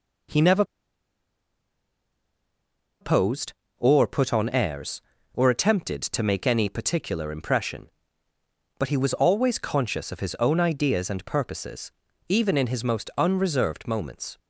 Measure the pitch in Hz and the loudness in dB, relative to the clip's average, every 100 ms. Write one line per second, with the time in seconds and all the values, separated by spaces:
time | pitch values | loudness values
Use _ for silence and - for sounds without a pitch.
0 | _ _ _ 151 165 190 202 _ _ _ | _ _ _ 4 4 4 2 _ _ _
1 | _ _ _ _ _ _ _ _ _ _ | _ _ _ _ _ _ _ _ _ _
2 | _ _ _ _ _ _ _ _ _ _ | _ _ _ _ _ _ _ _ _ _
3 | - 147 95 135 - _ _ _ 123 147 | 0 2 2 -2 -8 _ _ _ 4 6
4 | 117 - 135 113 110 131 92 71 71 - | 4 2 0 2 2 0 0 -4 -10 -12
5 | _ _ _ - 131 120 202 208 - 71 | _ _ _ 2 2 4 2 0 -2 -6
6 | - - 107 98 - 117 104 - - 170 | -4 -2 0 2 2 2 0 -2 -2 -4
7 | - 82 78 78 - 127 - 55 52 _ | -2 -4 -4 -6 -2 -2 -2 -10 -16 _
8 | _ _ _ _ _ _ _ _ 127 135 | _ _ _ _ _ _ _ _ -2 0
9 | 135 - 143 208 254 226 - 147 127 - | 0 2 2 4 0 -2 -2 -2 0 -4
10 | - 85 92 - 123 165 175 143 147 95 | -8 -6 -6 0 0 2 0 0 0 0
11 | 92 95 - 147 127 - - 57 - _ | -2 -6 -2 -4 -4 -8 -10 -12 -16 _
12 | _ _ _ 214 208 147 123 120 120 113 | _ _ _ 0 2 2 0 0 0 -2
13 | - - 170 190 185 143 95 76 - 113 | -4 0 0 2 0 2 0 -2 -4 -4
14 | 73 - - - | -4 -10 -14 -14